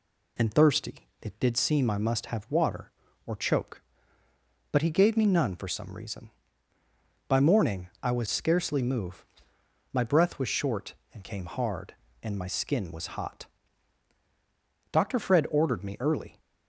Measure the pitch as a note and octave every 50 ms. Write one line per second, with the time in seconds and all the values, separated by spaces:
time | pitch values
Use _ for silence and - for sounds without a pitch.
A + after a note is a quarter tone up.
0 | _ _ _ _ _ _ _ - A#2+ G#2+ - D3 D#3 D3+ C3+ - - - - -
1 | _ _ _ _ - G#2+ - _ - B2 A#2+ - - - D3+ D3 C3 A#2 G#2 G2+
2 | G#2+ A2+ A#2 - - - A#2 A2 - _ C#3+ E3+ E3 A2+ F#2+ - G2 _ _ _
3 | _ _ _ _ _ - A2 - - - D#3 C3 - _ - - _ _ _ _
4 | _ _ _ _ _ _ _ _ _ _ _ _ _ _ - C#3+ C#3+ E3 D#3 -
5 | G3 A3 G#3+ A3+ A3 G#3 F#3 F3 C#3+ G2+ F#2 - G2 F#2 - - G2 G2+ F#2+ G2
6 | G#2+ A2 - - - A2 _ _ _ _ _ _ _ _ _ _ _ _ _ _
7 | _ _ _ _ _ _ C3 C3+ C#3 D#3+ G3 A3 F3+ A#2+ G2+ F2+ F2+ - _ _
8 | - B2 B2 B2 A2+ - - - - D#3+ E3+ F3+ - - D3+ C#3 B2 B2 C3+ A#2
9 | F#2+ F2 - - _ _ _ - _ _ _ _ _ _ _ _ _ _ - B2+
10 | A#2+ A2+ C#3+ D#3 F3 F3 - - C3 - - - - C#3 A#2 G2 - - - _
11 | _ _ - A2 F#2+ - G#2+ G2 F2 E2+ - - B2 A2+ F#2+ E2+ F#2 - - _
12 | _ _ _ _ - A2+ G2+ G2 F2+ F2+ - - - - D3 B2 G2 E2 D#2+ E2
13 | - - - - F2+ - - _ - _ _ _ _ _ _ _ _ _ _ _
14 | _ _ _ _ _ _ _ _ _ _ _ _ _ _ _ _ _ _ - D3+
15 | G3+ - - A3+ - - F#3+ E3+ C#3 - - D3 D#3+ D#3 A#2+ F#2 G2 G2 G2+ -
16 | B2+ D3 D#3+ A2 F2 - - _ _ _ _ _ _